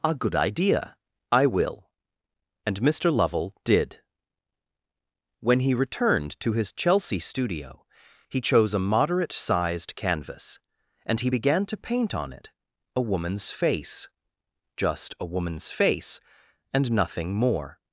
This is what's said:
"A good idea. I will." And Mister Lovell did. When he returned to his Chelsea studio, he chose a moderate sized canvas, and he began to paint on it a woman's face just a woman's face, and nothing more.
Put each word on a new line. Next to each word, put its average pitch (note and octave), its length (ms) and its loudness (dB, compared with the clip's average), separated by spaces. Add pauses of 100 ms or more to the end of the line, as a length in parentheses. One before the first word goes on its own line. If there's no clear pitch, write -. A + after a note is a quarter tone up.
"A D#3 120 2
good A2 200 -2
idea. G#2 600 0 (340)
I B2+ 140 6
will." F#2 460 0 (720)
And G2 160 -2
Mister D#3 300 2
Lovell F2 420 0 (100)
did. F2 380 2 (1400)
When B2 200 4
he C3 160 2
returned B2 640 0
to A2+ 140 0
his A2 180 0
Chelsea F3 480 0
studio, D#2+ 640 -6 (420)
he C3 140 -4
chose A2 320 4
a G#2 60 2
moderate C3+ 520 2
sized F2 640 0
canvas, D#2 640 -2 (460)
and - 140 0
he B2+ 100 -2
began C3+ 400 0
to G3+ 100 -6
paint A#3+ 380 -2
on D2 160 -4
it - 200 -18 (440)
a B2+ 60 2
woman's F#2+ 500 0
face - 580 -2 (680)
just E2 420 -2
a F#2+ 60 -4
woman's E2+ 440 -4
face, - 520 -2 (520)
and C3+ 160 0
nothing F#2 460 0
more. G2+ 460 -2 (120)